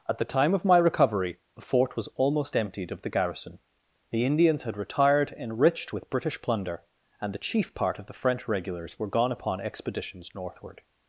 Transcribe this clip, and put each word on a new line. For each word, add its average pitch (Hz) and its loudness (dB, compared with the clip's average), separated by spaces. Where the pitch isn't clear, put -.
"At 113 -2
the 117 -2
time 147 2
of 185 -2
my 180 8
recovery 110 2
the 117 -16
fort 127 2
was 107 -4
almost 143 0
emptied 101 -2
of 95 -8
the - -4
garrison. 90 -2
The 117 0
Indians 151 4
had 110 -4
retired 143 2
enriched 131 0
with - -6
British - -2
plunder, 95 -4
and 101 -4
the - -8
chief - -2
part 92 0
of 104 -12
the - -14
French 127 0
regulars 90 -4
were 104 -4
gone 120 2
upon 101 -2
expeditions 98 -6
northward. 92 -10